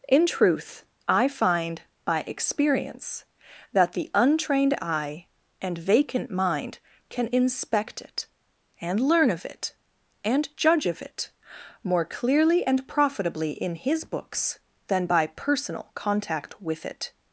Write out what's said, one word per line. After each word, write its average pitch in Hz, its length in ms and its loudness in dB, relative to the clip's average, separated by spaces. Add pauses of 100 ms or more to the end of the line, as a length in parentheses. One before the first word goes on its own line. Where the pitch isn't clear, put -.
In 311 180 6
truth, 175 580 0 (240)
I 202 220 2
find 170 540 -2 (220)
by 160 160 0
experience, - 1040 -4 (480)
that 185 200 4
the - 220 -4
untrained 277 680 2
eye 156 460 -4 (340)
and 180 160 -4
vacant 208 540 2
mind 180 480 -2 (320)
can 240 220 -4
inspect 247 680 0
it, - 260 -10 (540)
and 175 200 -2
learn 294 300 4
of 170 140 -4
it, - 300 -10 (500)
and 269 320 0
judge 330 300 4
of 175 160 -4
it, - 280 -10 (520)
more 175 220 2
clearly 311 600 2
and 262 240 0
profitably 170 640 0
in 170 220 -4
his 311 300 -2
books - 540 -6 (280)
than 185 200 0
by 165 200 2
personal - 680 -4
contact 202 680 -4
with 160 240 -4
it. - 260 -10 (200)